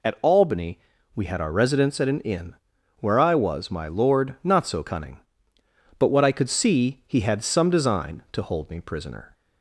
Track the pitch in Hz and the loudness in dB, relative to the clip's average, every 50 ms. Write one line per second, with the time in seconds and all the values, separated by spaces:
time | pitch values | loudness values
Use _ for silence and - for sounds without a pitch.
0 | - 113 107 - - 151 180 202 196 160 110 87 85 85 - _ _ _ _ _ | -4 -4 -4 0 0 4 4 4 4 4 0 -4 -4 -8 -10 _ _ _ _ _
1 | _ _ _ 113 101 85 92 85 80 78 80 98 120 127 143 135 139 139 - - | _ _ _ -6 -4 -4 -4 -4 -4 -2 2 2 2 2 4 2 2 0 0 -2
2 | 143 131 139 151 - - 98 85 87 85 - _ _ _ _ _ _ _ _ _ | -2 -2 -2 -2 -4 -6 -6 -6 -8 -14 -16 _ _ _ _ _ _ _ _ _
3 | - 104 104 127 156 170 170 151 107 87 73 71 90 - 92 82 78 78 80 98 | -2 0 2 4 4 4 4 2 0 0 -2 -4 -8 -8 -8 -6 -6 -6 -2 0
4 | 120 135 139 135 135 135 131 _ - 180 196 175 - - - 80 73 - - 78 | 2 2 4 2 0 -2 -6 _ 0 2 2 2 2 -2 -6 -6 -6 -6 -8 -8
5 | 76 67 65 - _ _ _ _ _ _ _ _ _ _ _ _ _ _ - _ | -8 -10 -16 -20 _ _ _ _ _ _ _ _ _ _ _ _ _ _ -2 _
6 | 139 101 139 139 139 139 135 - 139 - - - - 240 180 127 123 127 139 _ | 2 4 4 4 4 4 2 0 -2 -2 -2 0 2 2 4 4 2 0 -2 _
7 | _ _ - 131 98 117 107 101 - - - 170 165 180 175 170 135 127 104 87 | _ _ -2 0 2 2 -2 -2 -2 -2 0 2 2 4 2 2 2 2 0 0
8 | 73 71 78 69 - _ - - 101 - 90 80 73 - 85 85 - - 85 76 | -2 -6 -10 -14 -16 _ -8 -8 -4 -4 -6 -6 -6 -8 -10 -12 -8 -8 -8 -8
9 | 67 67 58 52 55 - _ _ _ _ _ _ | -8 -10 -12 -14 -16 -20 _ _ _ _ _ _